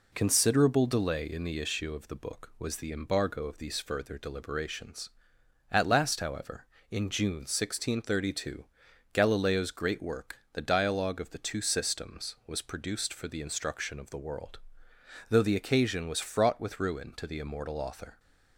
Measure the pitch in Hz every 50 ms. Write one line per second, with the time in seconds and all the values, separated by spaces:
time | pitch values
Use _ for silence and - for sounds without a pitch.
0 | _ _ _ - 104 101 - - - 117 113 139 143 139 127 135 127 123 123 113
1 | 98 87 80 76 76 73 76 82 87 87 78 76 76 - - - - 78 76 73
2 | - - - - - - - - - - - - - - - - - 80 78 76
3 | 78 - 95 98 98 90 - - 76 73 - - 78 73 - - - - 76 69
4 | 71 - 73 71 - 78 67 69 - - 73 76 78 - - - - - - -
5 | - - _ _ _ _ _ _ _ _ _ _ _ _ - 104 85 90 113 139
6 | 156 - - - - 78 69 - - - - - - _ _ - _ _ 107 101
7 | 104 95 - - 104 101 87 76 69 - - - 107 - - - - 127 117 113
8 | - - 104 95 95 98 - - - 71 67 - - _ _ _ - - - _
9 | _ _ _ 101 104 110 107 101 95 95 95 95 92 90 - - 85 90 101 -
10 | - 85 73 64 - _ - _ _ _ - - - - 107 92 98 101 98 98
11 | 95 95 90 - 85 - - - - - - 104 - - - 87 - - - -
12 | - - - - - - - _ _ - 78 - - - - 82 - 95 101 -
13 | - - - - - 82 80 78 73 73 - - - 78 76 - - - - 69
14 | 69 - - 69 69 78 73 - - - - - - - - - - - - -
15 | - - - - - - 110 113 107 104 101 95 - - 135 131 127 110 98 90
16 | 82 82 80 - - - - 107 110 120 - - 113 101 - - 98 92 82 67
17 | 67 - - - - 78 80 76 73 73 73 73 73 76 76 76 67 65 - -
18 | - - - _ _ _ _ _ _ _ _